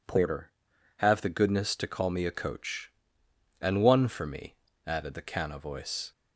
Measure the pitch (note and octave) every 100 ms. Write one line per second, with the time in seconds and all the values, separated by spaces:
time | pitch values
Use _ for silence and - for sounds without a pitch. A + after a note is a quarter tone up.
0 | - F#2+ E2 D2+ - _ _ _ _ -
1 | G#2 G#2+ G2 E2 G2+ G2 G2 - - -
2 | F#2 F2+ F2 - E2+ A#1 - - - _
3 | _ _ _ _ _ _ F#2+ G2 A2+ C3
4 | B2 - D2+ - - _ _ _ - D#2+
5 | D2 C#2 - - D#2 D#2 D2+ C#2 - -
6 | - _ _